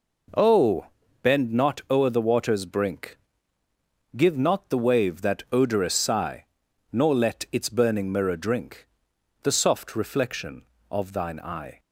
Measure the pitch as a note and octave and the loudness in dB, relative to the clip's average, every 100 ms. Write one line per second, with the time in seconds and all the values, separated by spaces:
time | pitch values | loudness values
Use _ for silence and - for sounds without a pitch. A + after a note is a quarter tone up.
0 | _ _ _ - A3 A3 A#2+ E2 - _ | _ _ _ 2 4 4 4 0 -6 _
1 | _ _ B2 C#3+ A#2+ A#2 C#3 - - C3+ | _ _ 2 2 2 2 0 -2 0 2
2 | C3 A#2 A2+ A#2 A#2+ G#2 F#2 G2+ G2+ D2+ | 2 2 2 0 2 -2 -2 -2 -2 -4
3 | - - _ _ _ _ _ _ _ _ | -16 -20 _ _ _ _ _ _ _ _
4 | _ A#2 E3+ D3 D3 F#3+ _ B2+ A#2+ B2 | _ 0 2 4 0 0 _ 0 2 4
5 | G2 D#2+ G2+ G2 - B2 C3 A2 F2 - | 2 0 -2 -2 -2 0 2 2 0 -2
6 | - A2 E2 B1+ _ _ _ _ _ A2 | 0 -2 -2 -8 _ _ _ _ _ 0
7 | D#3 C3 A2+ - - A#2 - A2 A#2 G#2+ | 2 2 0 -2 -6 -6 -4 0 2 0
8 | G2 G2 F#2+ E2+ G2 A#2+ C2+ - _ _ | -2 -2 -2 -2 -4 -4 -6 -20 _ _
9 | _ _ _ _ C#3 - F3+ C3+ - A2+ | _ _ _ _ -2 0 0 -2 -4 -8
10 | G2+ C#3 B2 - D#2 C2 _ _ _ G#2 | -4 -4 -4 -6 -12 -16 _ _ _ -6
11 | F#2+ G2 E2+ D#2+ E2+ E2 C#2 - _ | -4 -6 -6 -8 -10 -10 -12 -18 _